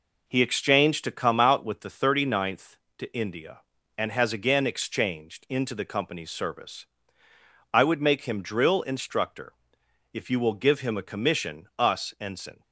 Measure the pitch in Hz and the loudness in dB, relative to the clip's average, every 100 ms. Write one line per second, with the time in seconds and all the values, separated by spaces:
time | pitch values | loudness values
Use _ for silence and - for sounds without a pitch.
0 | _ _ _ 127 120 - - 139 151 147 | _ _ _ 2 2 2 4 6 6 2
1 | - - 123 117 123 139 110 101 98 - | -6 0 2 4 4 4 0 -8 -10 -2
2 | 135 143 139 104 95 95 - _ _ - | 0 2 0 0 -2 -6 -16 _ _ -14
3 | 110 - 104 85 80 - _ _ _ - | -10 -6 -6 -8 -16 -20 _ _ _ -6
4 | 110 110 117 110 117 139 131 - - - | -4 0 0 0 0 2 0 -4 -6 -2
5 | 104 80 78 - _ 131 131 107 95 107 | -2 -4 -14 -20 _ -6 -4 -6 -6 -6
6 | 92 87 82 - 90 76 - - - _ | -6 -12 -12 -6 -6 -6 -16 -18 -20 _
7 | _ _ _ _ _ _ _ 117 147 156 | _ _ _ _ _ _ _ 4 4 4
8 | 147 143 - 104 90 107 143 190 - 131 | 2 2 -2 -6 -4 2 2 2 -2 -6
9 | - 113 90 - 64 _ _ _ _ _ | -2 -2 -2 -6 -16 _ _ _ _ _
10 | _ 113 - 127 120 101 135 143 127 104 | _ -12 -2 0 0 2 2 2 -2 -4
11 | - 101 131 160 87 76 - - 120 92 | -6 -2 0 0 -4 -10 -16 0 0 0
12 | - _ 101 95 - - _ | -6 _ -10 -10 -14 -18 _